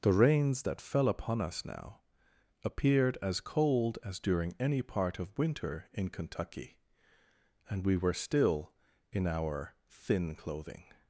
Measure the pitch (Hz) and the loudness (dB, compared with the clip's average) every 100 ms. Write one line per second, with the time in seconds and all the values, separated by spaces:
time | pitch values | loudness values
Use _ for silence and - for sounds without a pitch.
0 | 110 95 127 151 143 127 - - - 139 | 6 6 6 6 2 0 -4 -6 -2 0
1 | 131 - - 113 85 - - - - 107 | 2 0 -4 -4 -4 -6 -10 -12 -14 -18
2 | _ _ _ _ _ _ - - 139 139 | _ _ _ _ _ _ -8 0 4 4
3 | 127 - 95 90 - 151 151 127 117 - | 4 0 -4 -4 -2 0 2 2 0 -2
4 | 101 92 101 87 85 - 135 139 - 104 | -10 -4 0 2 0 -2 0 0 -2 -2
5 | 92 - 87 - 160 147 80 78 - - | -2 -2 -8 -2 -2 -2 -6 -6 -8 -4
6 | 95 - 82 - 87 - - _ _ _ | -4 -4 -8 -6 -8 -10 -14 _ _ _
7 | _ _ _ _ _ _ - 98 95 92 | _ _ _ _ _ _ -8 -2 2 4
8 | 90 87 - 147 117 76 76 _ _ _ | 2 0 -2 2 4 2 -6 _ _ _
9 | _ 104 90 82 80 73 71 _ _ - | _ -2 -2 -2 -4 -4 -8 _ _ -18
10 | - 98 85 78 - 76 80 - - - | -2 0 0 -6 -8 -8 -10 -16 -20 -20